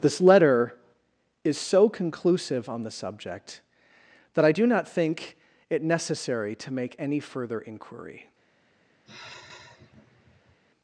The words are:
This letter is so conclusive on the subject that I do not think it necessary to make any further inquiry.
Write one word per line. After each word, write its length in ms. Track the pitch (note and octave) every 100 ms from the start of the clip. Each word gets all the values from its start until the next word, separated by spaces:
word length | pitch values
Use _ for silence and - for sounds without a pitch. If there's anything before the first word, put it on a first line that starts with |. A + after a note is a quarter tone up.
This 180 | D3 -
letter 560 | F3+ G3 D#3 A#2+ A#2+ - _ _ _ _ _ _
is 160 | D#3 D3
so 280 | - F#3+ A3
conclusive 800 | - E3+ - - F3+ - B2+ A#2
on 140 | A#2
the 80 | A2+
subject 720 | - F#2+ G#2 F#2+ F2+ - - _ _ _ _ _ _ _
that 100 | -
I 80 | D#3
do 160 | D#3+ A#3
not 220 | G#3+ -
think 480 | - D#3+ D#3+ - _ _ _ _
it 140 | D#3+
necessary 720 | D#3+ E3 - D#3 - A#2+ G#2 A2
to 160 | -
make 240 | C3 B2 -
any 220 | C#3+ D3
further 400 | - C3+ A#2+ A2+
inquiry. 720 | - G#2+ - E2 E2+ - - _ _ _ _ _ _ _ _ - - - - - - - - - _ _ _ _ _ _ _ _